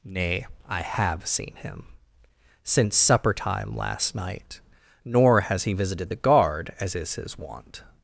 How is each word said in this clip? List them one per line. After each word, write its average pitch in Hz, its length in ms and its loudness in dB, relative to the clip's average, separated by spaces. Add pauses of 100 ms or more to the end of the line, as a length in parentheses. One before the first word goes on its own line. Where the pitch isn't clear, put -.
"Nay, 92 440 -4 (200)
I 90 140 -6
have 87 460 -2
seen - 280 -6
him - 300 -14 (760)
since 107 320 2
supper 113 380 4
time 101 420 -4
last 104 400 -4
night, - 460 -10 (420)
nor 120 380 6
has 95 220 -2
he 104 100 0
visited 95 360 -2
the - 80 -6
guard 87 640 2
as 92 140 -4
is 80 220 -6
his - 240 -10
wont." - 460 -16 (200)